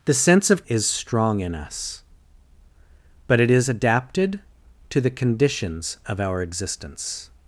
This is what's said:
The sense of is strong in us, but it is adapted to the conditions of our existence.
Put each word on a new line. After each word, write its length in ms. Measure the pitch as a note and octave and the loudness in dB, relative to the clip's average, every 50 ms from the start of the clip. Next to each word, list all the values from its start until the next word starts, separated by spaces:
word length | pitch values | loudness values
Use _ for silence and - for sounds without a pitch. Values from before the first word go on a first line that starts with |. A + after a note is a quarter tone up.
| _ | _
The 100 | - C#3+ | 0 0
sense 340 | - - F3+ F3 G3 - - | 2 4 6 6 6 6 4
of 140 | G3+ E3+ - | 0 0 0
is 200 | - A#2 A2 G#2 | -2 -2 -2 -2
strong 540 | - - - - - A#2+ A2+ A2 A2+ G#2+ G2+ | -2 -4 -6 -6 -2 0 0 2 2 0 -2
in 120 | F#2 F2 E2+ | -2 -4 -6
us, 480 | D#2+ D2+ - - - - - - - _ _ - _ _ _ _ - _ _ _ - _ _ _ _ _ _ - _ _ - _ - _ | -8 -10 -12 -12 -12 -12 -12 -12 -16 _ _ -20 _ _ _ _ -20 _ _ _ -20 _ _ _ _ _ _ -20 _ _ -20 _ -20 _
but 120 | - B2 A#2 | 2 4 4
it 120 | A#2+ A#2 | 6 6
is 180 | B2 B2+ A#2+ C#3 | 6 4 4 0
adapted 680 | B2 G#2 B2 A#2 A2+ B2 B2+ - - F#3+ F#3+ G3 G3 G3+ _ - _ _ _ - - _ - - | -2 0 2 2 2 2 0 -2 -2 -2 -2 -2 -4 -8 _ -20 _ _ _ -20 -20 _ -18 -2
to 120 | - C#3 | -2 0
the 100 | B2 B2+ | 0 0
conditions 880 | B2+ - C3 B2 A2+ A2+ C#3+ C#3 - - A2 F2 D#2+ E2 E2 - - _ _ | -2 0 0 0 2 2 2 0 0 -4 -6 -6 -6 -8 -8 -10 -12 _ _
of 120 | - G#2 F#2+ | -8 -4 -4
our 220 | G2+ F#2+ F#2 F#2 | -2 -2 -2 -4
existence. 880 | F2+ E2+ F2 F2 G2+ - - - - D2 C#2 - - - - - - - - _ _ | -4 -6 -6 -8 -8 -8 -8 -10 -12 -16 -14 -12 -12 -10 -10 -12 -14 -20 -20 _ _